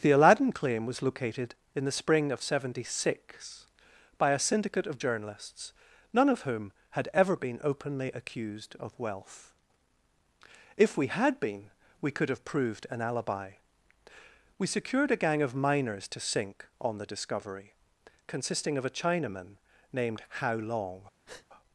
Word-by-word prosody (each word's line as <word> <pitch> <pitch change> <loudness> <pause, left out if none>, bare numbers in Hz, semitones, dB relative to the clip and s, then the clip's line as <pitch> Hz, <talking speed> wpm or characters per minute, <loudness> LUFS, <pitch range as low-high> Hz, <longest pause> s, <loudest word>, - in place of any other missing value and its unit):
The 150 - +7
Aladdin 210 - +10
claim 120 - -1
was 125 +1 -5
located 125 -2 -2 0.2
in 145 - -1
the 140 - 0
spring 155 0 +3
of - - -3
seventy 130 -4 -1
six - - -14 0.5
by 140 - +5
a 140 - +3
syndicate 205 +3 +2
of 145 - -6
journalists, 105 -3 -5 0.4
none 260 +4 +7
of 250 - +2
whom 110 -7 -4 0.2
had 135 -2 -3
ever 190 -1 +6
been 125 -6 -6
openly 140 -2 -2
accused 110 -3 -9
of 115 -2 -11
wealth. 100 -5 -8 1.3
If 210 -3 +6
we 145 -4 +2
had 265 - +2
been, 100 -1 -3 0.4
we 150 - 0
could 155 +1 0
have 130 - -3
proved 125 - -2
an 125 -3 -6
alibi. 115 -4 -3 1.1
We 190 - -1
secured 260 - +1
a 235 - +5
gang 155 -5 +2
of 140 -4 +1
miners 135 -8 +1
to - - -8
sink 100 0 -2
on 110 - -2
the 105 - -8
discovery, 100 -1 -7 0.5
consisting 150 -3 -2
of 130 - -3
a 130 - -4
Chinaman 100 - -2 0.3
named 120 -4 -2 0.2
How 120 -4 +1
Long. 110 -4 -5
130 Hz, 150 wpm, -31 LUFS, 110-150 Hz, 1.3 s, Aladdin